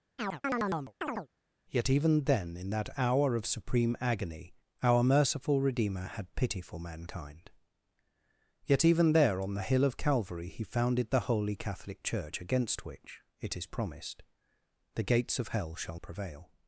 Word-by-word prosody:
Yet 125 +1 0
even 150 +2 +4
then, 100 - +1
in 90 +2 -7
that 110 +5 -3
hour 130 0 +3
of 115 -1 -3
supreme 120 +1 +1
agony, 105 -10 -3 0.3
Our 120 -1 +5
Merciful 140 +1 +4
Redeemer 110 -9 0
had 100 -2 -9
pity 115 -8 -1
for 85 - -11
mankind. 85 -1 -11 1.1
Yet 140 +3 +4
even 165 -1 +6
there, 125 -12 +5
on 100 +1 -4
the 100 - -3
hill 130 +7 +3
of 135 -3 +1
Calvary, 95 - -1
He 110 - -7
founded 120 +1 0
the 130 -2 +1
holy 105 -3 +1
catholic 100 -1 -8
church 75 +4 -3
against 120 +6 0
which, - - -13 0.2
it - - -4
is - - -5
promised, - - -7 0.7
the 110 - -2
gates 120 +4 +2
of 120 - -3
hell 85 -8 -3
shall 85 0 -7
prevail. 85 -4 -10
115 Hz, 150 wpm, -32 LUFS, 95-130 Hz, 1.1 s, even